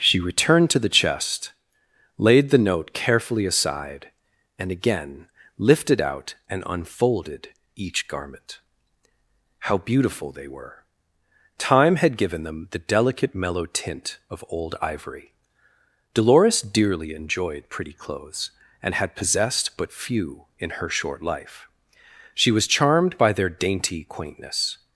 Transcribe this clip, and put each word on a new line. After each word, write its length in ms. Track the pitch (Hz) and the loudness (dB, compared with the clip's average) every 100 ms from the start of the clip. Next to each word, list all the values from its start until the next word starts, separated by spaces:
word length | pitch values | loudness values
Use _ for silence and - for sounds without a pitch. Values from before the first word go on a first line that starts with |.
She 180 | - 92 | 2 0
returned 520 | 87 - - 165 170 | 0 0 4 6 6
to 80 | 127 | 2
the 100 | 110 | 2
chest, 600 | - 85 69 - - - _ _ _ _ _ _ - | 2 2 -2 -6 -6 -10 _ _ _ _ _ _ 2
laid 320 | 107 127 143 | 6 6 6
the 80 | 139 | 4
note 340 | 101 87 78 | 4 0 -4
carefully 540 | - - 117 - 113 | -4 0 0 0 -4
aside, 640 | 95 - 78 73 71 71 - _ _ _ _ - | -2 0 -2 -4 -10 -16 -20 _ _ _ _ -10
and 140 | 92 | -8
again 560 | 90 117 92 71 69 - _ - - | -2 -2 -2 -6 -16 -20 _ -20 0
lifted 420 | 107 156 - 123 | 4 4 4 0
out 320 | 71 69 - - _ | 0 -6 -14 -18 _
and 140 | 95 | -10
unfolded 840 | 90 87 85 - 123 107 80 71 - _ _ | -6 -8 -8 0 0 0 -6 -14 -16 _ _
each 320 | - 90 - - | -10 -6 -6 -6
garment. 540 | 71 69 65 - - _ _ _ _ _ _ _ _ _ _ | -10 -10 -18 -20 -20 _ _ _ _ _ _ _ _ _ _
How 180 | - 101 | -2 -2
beautiful 540 | 104 127 117 - 73 | 2 2 2 -2 -12
they 160 | 69 69 | -14 -16
were! 380 | 67 64 - _ _ _ _ _ _ _ - | -16 -18 -20 _ _ _ _ _ _ _ -10
Time 380 | - 131 156 180 | 4 6 6 4
had 200 | 170 117 | 2 2
given 240 | 95 82 | -2 -2
them 260 | 80 80 80 | -8 -10 -10
the 80 | - | -10
delicate, 560 | - 104 123 123 - | 0 2 2 0 -4
mellow 320 | 95 90 87 82 | -4 -4 -4 -4
tint 500 | - - 80 - - _ | -6 -8 -10 -12 -14 _
of 160 | - - | -16 -10
old 240 | 85 82 - | -8 -8 -6
ivory. 520 | 80 76 - 71 - _ _ _ _ _ _ _ _ | -6 -6 -12 -16 -18 _ _ _ _ _ _ _ _
Dolores 480 | 120 110 143 220 226 | 2 8 8 8 2
dearly 500 | 104 110 104 87 80 | -2 2 2 0 -6
enjoyed 560 | 78 78 - 87 73 _ | -10 -8 -6 -6 -8 _
pretty 240 | - 78 | -12 -12
clothes, 560 | 73 - 71 71 - - _ _ _ | -12 -12 -12 -12 -10 -12 _ _ _
and 140 | 98 | -6
had 200 | 87 95 | -4 -4
possessed 640 | - 90 95 113 - - - | -4 -2 0 0 -2 -6 -6
but 160 | 85 | -10
few 520 | - - 117 80 73 _ _ | -10 -4 -4 -4 -10 _ _
in 140 | 85 - | -10 -8
her 80 | 82 | -6
short 320 | - 78 71 | -6 -6 -6
life. 460 | 82 73 - - - _ _ _ _ - - | -6 -6 -10 -20 -20 _ _ _ _ -20 -12
She 160 | - 139 | 0 2
was 160 | 107 | 4
charmed 540 | - - 147 165 180 - | 2 2 4 4 2 4
by 140 | 113 | 2
their 160 | 104 95 | 4 -2
dainty 540 | 82 90 95 - 82 | 0 -2 -2 -4 -6
quaintness. 760 | - - 76 - 65 - - - _ | -10 -12 -12 -12 -10 -4 -4 -6 _